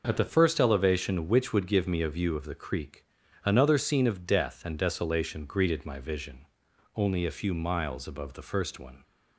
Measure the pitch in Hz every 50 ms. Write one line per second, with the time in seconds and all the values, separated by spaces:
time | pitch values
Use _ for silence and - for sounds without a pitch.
0 | - 117 107 - 101 - - 165 165 160 - - 131 113 110 92 95 95 92 90
1 | - - 95 87 80 85 107 131 127 - - 104 92 90 101 95 85 90 87 82
2 | 82 78 73 85 87 85 78 76 71 73 71 - - - - 85 73 - - -
3 | _ _ _ _ _ _ _ - - 104 101 117 139 143 151 135 - - 151 139
4 | 131 120 101 90 87 87 101 92 73 64 - - - 87 80 78 92 87 - -
5 | 87 82 82 82 78 - - 80 76 73 - 98 95 87 82 73 - 73 69 69
6 | 65 71 78 71 - 69 65 65 - _ _ _ _ _ _ _ _ _ _ 110
7 | 104 101 95 90 87 85 80 - - 101 90 82 80 87 90 85 80 71 65 69
8 | - - 69 73 71 69 - - - - - 98 90 - - - 69 64 65 65
9 | _ _ _ _ _ _ _